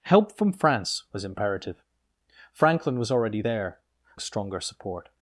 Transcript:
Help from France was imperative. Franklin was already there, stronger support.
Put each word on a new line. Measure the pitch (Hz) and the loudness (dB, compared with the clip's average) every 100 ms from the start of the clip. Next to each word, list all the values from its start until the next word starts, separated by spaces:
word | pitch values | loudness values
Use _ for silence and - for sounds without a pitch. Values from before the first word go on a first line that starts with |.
Help | - 190 214 | 6 6 6
from | - 208 | 0 0
France | 180 156 120 92 - _ | 2 2 2 -2 -8 _
was | 101 | -8
imperative. | 98 92 104 95 - 90 _ _ _ _ _ - - | -8 -4 -2 -2 -8 -12 _ _ _ _ _ -20 -20
Franklin | - 156 165 147 123 | 2 2 4 -2 -2
was | 113 | 0
already | 127 113 107 | 0 0 -2
there, | 113 113 95 - _ _ _ - | -2 -2 -4 -8 _ _ _ -14
stronger | - 110 98 92 | -8 -6 -6 -6
support. | - - 101 90 - _ _ | -8 -10 -10 -10 -14 _ _